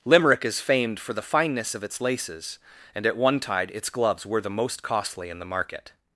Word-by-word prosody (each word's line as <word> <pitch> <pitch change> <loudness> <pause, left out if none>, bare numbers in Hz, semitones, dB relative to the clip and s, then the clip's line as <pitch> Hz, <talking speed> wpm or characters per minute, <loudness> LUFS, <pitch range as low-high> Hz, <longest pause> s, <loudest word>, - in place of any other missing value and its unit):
Limerick 165 -3 +7
is - - 0
famed 120 -6 +2
for - - -6
the - - -4
fineness 150 -8 +1
of 105 - -9
its 105 - -7
laces, 125 -10 -3 0.4
and - - -5
at - - +3
one 130 +4 +3
tide 95 -7 -1
its 110 - -4
gloves 120 -4 0
were 110 +2 -1
the 100 - -6
most 115 +5 -3
costly 90 - -3
in 85 - -11
the 85 - -11
market. 95 +1 -5
115 Hz, 215 wpm, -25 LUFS, 100-130 Hz, 0.4 s, Limerick